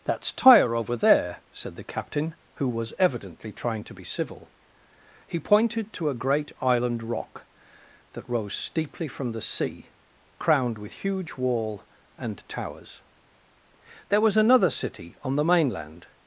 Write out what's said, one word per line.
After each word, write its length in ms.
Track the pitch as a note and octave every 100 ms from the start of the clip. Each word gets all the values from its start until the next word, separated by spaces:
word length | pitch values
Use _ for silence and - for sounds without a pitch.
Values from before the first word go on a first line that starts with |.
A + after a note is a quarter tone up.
"That's 280 | - A2+ -
Tyre 440 | - B3+ A3+ B2
over 200 | A#2 A2
there," 480 | A#2+ G#3+ D3 F2 F2 _
said 240 | - G2+
the 80 | E2+
Captain, 520 | - - - D3 D#3+ - _
who 120 | - C3
was 260 | A#2 A2+ -
evidently 520 | F#3 B2 G2 E2 A2
trying 320 | - A#2+ A2
to 80 | -
be 100 | G2+
civil. 480 | F2+ - D#3 - F2+ _ _ _ _ _ - - -
He 140 | E3
pointed 520 | - G#3 A#3 A3+ G#3+
to 160 | - D#3
a 40 |
great 380 | B2 C3+ D3 D3 -
island 420 | C3 B2 A#2+ A#2
rock, 440 | A2+ G#2+ - - - _ - - - - _
that 180 | - A2+
rose 260 | A#2+ G#2
steeply 520 | - - - D#3 - D#3
from 260 | - B2+
the 80 | A2+
sea, 500 | - - D3 E2+ - _ _ _ _ _
crowned 400 | - D3 B2 G#2+
with 140 | G#2 -
huge 300 | G3 G3 F3
wall 500 | - B2+ A#2+ A2 G#2 - _ _ -
and 300 | A#2+ G2+ -
towers. 540 | - F#2+ D#2 E2+ - _ _ _ _ _ _ _ _ - - -
There 120 | G#3
was 160 | A3 F#3+
another 340 | G#3+ B3+ F3+
city 440 | - B2+ - E2+ -
on 140 | C3 C#3
the 80 |
mainland. 640 | D#3+ F3 C#3+ F2+ D2+ E2+ - _